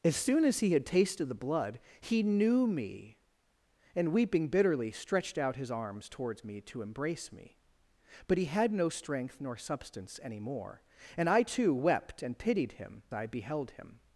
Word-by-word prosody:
As 165 Hz, -3 st, +4 dB
soon 300 Hz, +4 st, +4 dB
as 260 Hz, -2 st, +4 dB
he 210 Hz, -6 st, +3 dB
had 140 Hz, -5 st, +4 dB
tasted 190 Hz, -2 st, +3 dB
the 125 Hz, -, -6 dB
blood, 140 Hz, -2 st, -3 dB, 0.2 s
he 225 Hz, -1 st, +1 dB
knew 215 Hz, +5 st, +5 dB
me, 110 Hz, -, -4 dB, 0.8 s
and 175 Hz, -2 st, +1 dB
weeping 180 Hz, -7 st, +3 dB
bitterly 160 Hz, -, +3 dB
stretched 185 Hz, -, -2 dB
out 130 Hz, -3 st, 0 dB
his 135 Hz, -2 st, -7 dB
arms 110 Hz, -4 st, -7 dB
towards 120 Hz, -4 st, -7 dB
me 105 Hz, -2 st, -10 dB
to 115 Hz, +4 st, -10 dB
embrace 155 Hz, +9 st, -5 dB
me; -, -, -20 dB, 0.7 s
but 185 Hz, -2 st, +3 dB
he 185 Hz, -, +1 dB
had 210 Hz, +8 st, +2 dB
no 175 Hz, -6 st, +2 dB
strength 135 Hz, -5 st, -5 dB
nor 130 Hz, -4 st, -7 dB
substance 95 Hz, -1 st, -8 dB
any 110 Hz, -2 st, -9 dB
more, 130 Hz, +6 st, -8 dB, 0.3 s
and 170 Hz, 0 st, +2 dB
I 225 Hz, +5 st, +7 dB
too 240 Hz, -, +2 dB
wept 165 Hz, +7 st, +1 dB
and 125 Hz, 0 st, -5 dB
pitied 235 Hz, -, 0 dB
him 105 Hz, -1 st, -15 dB
I 105 Hz, +1 st, -4 dB
beheld 125 Hz, +4 st, -6 dB
him. -, -, -18 dB
150 Hz, 180 wpm, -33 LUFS, 120-195 Hz, 0.8 s, I